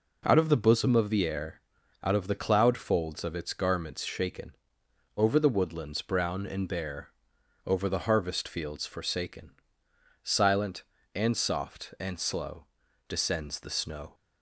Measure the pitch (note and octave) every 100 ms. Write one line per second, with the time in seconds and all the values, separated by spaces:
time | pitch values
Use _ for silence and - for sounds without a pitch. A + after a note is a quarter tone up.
0 | _ _ - C3 D#3+ C#3 G#2+ A#2 C3 A#2+
1 | G#2 G#2 E2 D2+ D#2 - _ _ _ _
2 | - G2+ F#2+ G2 - G#2 A#2+ A#2+ - F#2
3 | D#2+ D2+ E2+ E2+ - - F#2 F2+ D#2+ -
4 | - - F#2 - - _ _ _ _ _
5 | _ - A2 D3 D3+ G2+ F2+ E2 D2+ D2
6 | - F#2 F2 F#2 G2 G2 F#2 F2 D2+ C#2+
7 | - _ _ _ _ _ - F#2 G2 F2
8 | A2+ A2 F2+ - - F2+ D2+ D2+ - -
9 | - - F2 - D#2+ _ _ _ _ _
10 | _ _ - - G2+ G2+ G2+ F2+ _ _
11 | _ F#2+ A2 A2+ - D#2 C#2+ - - -
12 | F#2+ F2 - F2 C#2+ D#2 - _ _ _
13 | _ F2 - E2+ D2 - - - - D#2
14 | D#2 _ _ _